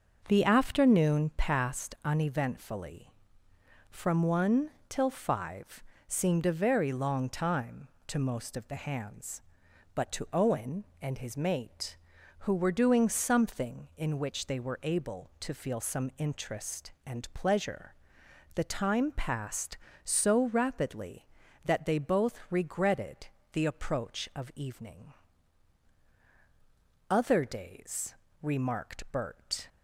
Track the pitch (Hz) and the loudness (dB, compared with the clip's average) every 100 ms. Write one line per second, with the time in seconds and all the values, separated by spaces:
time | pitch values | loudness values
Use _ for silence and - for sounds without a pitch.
0 | _ _ - 202 185 233 - - 269 196 | _ _ 2 4 6 4 4 4 8 8
1 | 151 151 151 - - 139 123 - - - | 6 4 0 0 2 2 0 -4 -10 -6
2 | 151 156 151 135 135 - - 104 82 85 | -2 0 0 0 -2 -4 -8 -8 -8 -14
3 | - _ _ - _ - _ - _ - | -20 _ _ -20 _ -20 _ -20 _ -4
4 | 185 165 165 170 190 240 302 - _ - | 2 4 4 4 4 4 2 -8 _ 0
5 | 262 262 - 127 180 95 - - - - | 0 0 -2 -2 -2 -10 -14 -18 -20 -20
6 | - - 180 170 175 160 214 262 143 131 | -6 0 2 4 2 2 2 4 2 0
7 | 139 135 127 - 165 127 - 120 143 _ | 0 0 -2 -2 0 0 -4 -12 -20 _
8 | - 156 131 120 - 127 - 139 - 135 | -6 -2 0 -2 -6 -10 -10 -10 -6 -6
9 | 104 - - - - - _ - _ - | -6 -12 -12 -12 -16 -20 _ -20 _ -4
10 | 123 - - 160 220 165 117 175 208 - | -4 -4 -2 2 4 2 -2 -8 -10 -10
11 | 139 135 127 139 175 156 113 - - - | -6 -6 -6 -2 0 0 -4 -12 -12 -12
12 | - - - - - 185 185 175 247 240 | -20 -20 -20 -8 -2 2 2 4 4 6
13 | 233 - - 240 226 - 120 131 143 - | 4 2 2 4 4 -2 -8 -8 -18 -6
14 | 156 147 143 - - 131 123 123 151 175 | -4 -2 -4 -4 -4 -4 -4 -4 -2 -2
15 | 131 95 - - - 143 139 117 - 143 | -2 -10 -12 -12 -10 -6 -4 -4 -4 -2
16 | 131 - 151 139 - 107 - - - - | -4 -2 -4 -4 -8 -8 -8 -10 -14 -18
17 | - 120 - - 180 208 - - - - | -10 -10 -8 -4 0 0 0 -10 -16 -20
18 | - - - - - - 160 - 196 220 | -20 -20 -20 -20 -8 -6 -6 -2 0 2
19 | 294 - - 117 104 - - - - - | 0 0 0 -2 -4 -8 -8 -12 -20 -14
20 | - - 208 220 254 233 254 - 143 107 | -2 2 4 4 4 0 0 -2 -4 -4
21 | 123 - _ - - _ - 160 156 156 | -10 -12 _ -20 -20 _ 0 0 2 -2
22 | 139 190 233 - - 180 165 - 196 185 | 2 2 2 -2 -2 -2 -2 0 2 2
23 | 90 - - _ _ 160 156 - - 143 | -4 -12 -20 _ _ 0 0 -2 -2 -2
24 | 113 - - 147 127 - 139 120 113 85 | -2 -8 -10 -8 -10 -8 -10 -10 -16 -16
25 | 120 - _ _ _ _ _ _ _ _ | -20 -20 _ _ _ _ _ _ _ _
26 | _ _ _ _ _ _ _ _ _ _ | _ _ _ _ _ _ _ _ _ _
27 | _ 202 247 220 127 107 90 - - - | _ 0 4 2 2 -6 -10 -16 -10 -8
28 | - - _ _ 151 143 127 120 - - | -8 -12 _ _ -2 0 0 -2 -6 -14
29 | - 139 - - _ - - _ | -6 -6 -6 -12 _ -10 -10 _